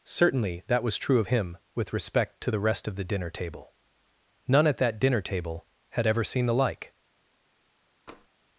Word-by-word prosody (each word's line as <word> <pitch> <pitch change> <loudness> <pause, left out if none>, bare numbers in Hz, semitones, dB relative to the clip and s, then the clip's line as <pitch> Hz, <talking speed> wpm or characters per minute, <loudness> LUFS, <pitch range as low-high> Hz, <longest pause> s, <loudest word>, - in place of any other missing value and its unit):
Certainly 105 - +1
that 125 0 +2
was 115 -4 +1
true 130 -3 +3
of 110 - -2
him 100 -9 -1 0.2
with - - -4
respect - - 0
to - - -1
the 105 - 0
rest 110 0 +1
of 100 -3 -5
the 100 - -4
dinner 90 -3 -4
table. 85 -2 -9 0.7
None 145 +4 +6
at 145 -5 +2
that 115 -4 0
dinner 130 -2 +3
table 85 -4 -5 0.3
had 115 -2 -1
ever 110 +1 +2
seen 125 +2 +2
the 115 -1 +2
like. 135 0 -1
110 Hz, 175 wpm, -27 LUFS, 95-125 Hz, 0.7 s, None